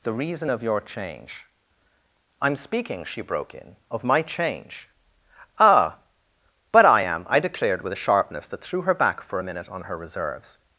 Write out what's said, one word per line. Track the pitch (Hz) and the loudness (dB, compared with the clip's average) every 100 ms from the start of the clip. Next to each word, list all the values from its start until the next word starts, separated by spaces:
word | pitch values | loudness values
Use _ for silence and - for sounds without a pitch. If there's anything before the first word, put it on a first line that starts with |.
The | 120 | -6
reason | 113 156 165 156 | -4 -6 -4 -4
of | 117 | -4
your | 117 104 | -2 -2
change" | - 113 92 65 57 - _ _ _ _ _ _ _ _ _ _ | -4 -10 -10 -12 -16 -20 _ _ _ _ _ _ _ _ _ _
"I'm | 139 | -4
speaking," | 143 - 233 240 95 | -4 -6 -6 -6 -10
she | 78 - | -10 -12
broke | - 80 71 | -6 -6 -6
in, | - - - _ | -14 -20 -20 _
"of | 113 | -6
my | 123 143 | 0 0
change." | 165 - 165 80 - - - _ _ _ _ - - - | 0 -4 -4 -6 -14 -20 -20 _ _ _ _ -20 -20 4
"Ah, | 214 160 82 - _ _ _ _ _ _ _ | 8 8 4 -4 _ _ _ _ _ _ _
but | 226 | 6
I | 196 110 | 8 6
am!" | 90 82 90 | 2 -4 0
I | 135 | 0
declared | 170 - 110 92 | 0 -2 0 0
with | 90 | -4
a | 98 | -4
sharpness | - 101 - 76 - | 2 2 2 -6 -10
that | 101 | -14
threw | - 185 | -6 -4
her | 175 | -2
back | 175 120 82 | 2 0 0
for | - 92 | -6 -6
a | |
minute | 92 87 87 | -6 -8 -10
on | 92 | -12
her | 85 85 | -10 -10
reserves. | 82 98 78 67 - - _ | -8 -6 -6 -6 -16 -20 _